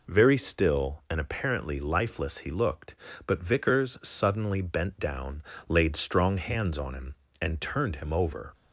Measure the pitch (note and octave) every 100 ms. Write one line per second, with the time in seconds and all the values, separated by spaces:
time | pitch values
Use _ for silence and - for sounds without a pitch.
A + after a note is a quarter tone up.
0 | - F2+ B2 C#3 - - F#2 C#2+ C#2 D2
1 | _ D#2+ D2 - C#3 A#2 - C#2+ C#2+ E2
2 | A#2+ - C#2 - - F2+ A2+ - - -
3 | - - - F2 F2 C#3 - C3 C3 -
4 | - - G2+ G2+ G#2+ F#2+ F2+ E2 F#2 -
5 | D2+ C2+ C2+ C#2+ - - - E2 D#2+ D2
6 | - F#2 F#2 G2 - A#2 G2 D2 C2+ C2
7 | C2 - _ _ D#2+ D#2 - C#3 C3 -
8 | D2+ D#2+ E2+ C2 - - _